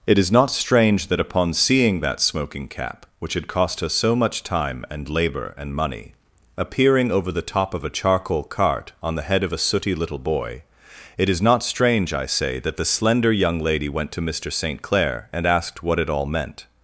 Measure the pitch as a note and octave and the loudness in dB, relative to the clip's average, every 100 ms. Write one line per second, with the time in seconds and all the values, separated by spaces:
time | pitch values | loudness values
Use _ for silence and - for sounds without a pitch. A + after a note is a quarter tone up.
0 | - G2 F2+ A#2 C3+ - - B2 A2+ G2+ | 4 4 6 4 4 0 2 4 6 2
1 | - E2+ E2 F#2 F2 D#2 - C3 A#2+ F2+ | 0 -2 0 2 2 0 2 4 4 2
2 | C#2+ A#1+ - - C#2+ - C2+ - B1+ - | -2 -2 -2 -2 -6 -8 -10 -8 -8 -10
3 | - _ E2 F2+ D2 F#2 F2+ - D#2+ - | -20 _ -6 -6 -4 0 0 0 -4 0
4 | A2+ A#2+ A2+ - - F2 C#2+ B1+ - D2 | 2 2 0 -2 -4 -2 -2 -6 -10 -10
5 | C#2+ D#2 E2+ C2+ G1+ G1+ C#2+ C#2+ D#2 A1+ | -4 0 0 -2 -8 -10 -8 -2 -2 -4
6 | G#1+ _ _ _ _ - F#2 - C3 C3+ | -14 _ _ _ _ -8 -6 2 4 4
7 | B2 F#2+ F2+ F2 - G2 F#2+ F2+ D2 - | 2 0 0 -4 -2 -2 -2 -4 -6 -2
8 | F#2+ F#2 - D#2+ C#2+ - F#2 B1+ - _ | 2 2 0 -4 -4 0 0 0 -8 _
9 | E2 D#2+ D2+ G2 F2+ D#2+ - G2+ G2+ E2+ | -4 -4 0 0 0 -2 -2 0 0 -2
10 | E2 C#2 C#2 D2+ A#1+ B1 _ _ - - | -2 -4 -2 -2 -4 -12 _ _ -20 -20
11 | - - F#2+ E2+ A2 A#2+ - - B2 A2+ | -14 0 0 4 4 4 0 2 2 4
12 | E2+ D2 C2+ - C#2+ B1+ D#2+ D2+ E2 - | 0 -2 -4 -2 -2 -2 -4 -2 -2 0
13 | A2 A#2+ A#2 G#2+ F2 E2 D#2 D#2 D2 D2 | 2 4 2 2 2 2 0 0 0 -4
14 | D2+ - E2 D2+ D#2 - D#2+ C#2+ - G2+ | -4 -4 -4 -4 -6 -6 -6 -6 0 0
15 | D#2 A#1 - E2+ F2 E2+ - - E2+ E2 | 2 -2 -6 -2 2 2 0 -6 -2 0
16 | D#2 D2 C#2+ D#2+ C#2 - - _ | 0 -2 -2 -2 -4 -10 -20 _